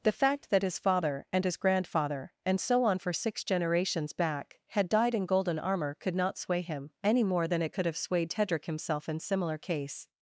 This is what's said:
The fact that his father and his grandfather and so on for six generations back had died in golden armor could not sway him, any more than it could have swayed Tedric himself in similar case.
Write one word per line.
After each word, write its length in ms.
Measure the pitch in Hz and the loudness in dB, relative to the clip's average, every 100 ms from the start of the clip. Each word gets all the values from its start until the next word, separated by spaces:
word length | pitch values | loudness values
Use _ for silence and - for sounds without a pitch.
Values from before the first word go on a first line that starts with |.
The 80 | 220 | 0
fact 380 | - 269 285 - | 2 0 0 2
that 140 | 196 | 2
his 160 | 185 - | 2 0
father 480 | 196 185 160 139 - | 0 2 0 -4 -2
and 140 | 185 | 0
his 120 | 185 - | 0 0
grandfather 760 | 190 190 180 165 147 143 135 _ | 2 2 0 0 0 -2 -8 _
and 160 | 185 190 | -2 -2
so 240 | - 247 | 2 2
on 140 | 240 185 | 4 0
for 160 | 180 | -2
six 300 | 165 220 - | -2 -4 -6
generations 680 | - 185 170 170 180 170 151 | -2 0 2 2 0 -2 -4
back 460 | - 165 147 - - _ | -2 -2 -2 -8 -20 _
had 200 | 214 180 | -2 2
died 240 | 220 240 | 2 2
in 140 | 220 185 | 0 2
golden 320 | 190 180 160 | 2 2 -2
armor 360 | 185 190 147 143 | 0 0 -2 -4
could 160 | 190 | -4
not 240 | 175 185 - | 0 -2 -2
sway 220 | - 180 | -2 -2
him, 280 | 175 147 143 _ | -2 -6 -8 _
any 200 | 202 247 | 2 2
more 240 | 202 180 165 | 2 2 2
than 140 | 170 | 0
it 140 | 160 | 0
could 120 | - | -2
have 120 | 170 160 | -2 -4
swayed 340 | - 175 170 | -2 0 0
Tedric 380 | - 208 160 - | -2 -2 -2 -2
himself 420 | 156 - 151 - | -6 -2 -4 -2
in 120 | 156 | -6
similar 360 | - 190 170 156 | -2 -2 0 -4
case. 520 | - 156 143 - - _ | -4 -4 -4 -10 -16 _